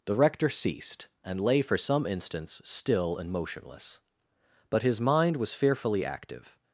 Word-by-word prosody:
The 100 Hz, -, -1 dB
rector 150 Hz, +3 st, +4 dB
ceased, -, -, -1 dB, 0.2 s
and 95 Hz, 0 st, -6 dB
lay 125 Hz, +8 st, +4 dB
for -, -, 0 dB
some 145 Hz, +1 st, +1 dB
instants 85 Hz, -4 st, -4 dB
still 85 Hz, -1 st, +1 dB
and 90 Hz, -1 st, -8 dB
motionless. 85 Hz, -3 st, -7 dB, 0.7 s
But 110 Hz, -, +2 dB
his 125 Hz, -2 st, +1 dB
mind 160 Hz, +5 st, +4 dB
was 110 Hz, -4 st, -2 dB
fearfully 120 Hz, -8 st, +1 dB
active. -, -, -11 dB
115 Hz, 150 wpm, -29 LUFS, 95-140 Hz, 0.7 s, rector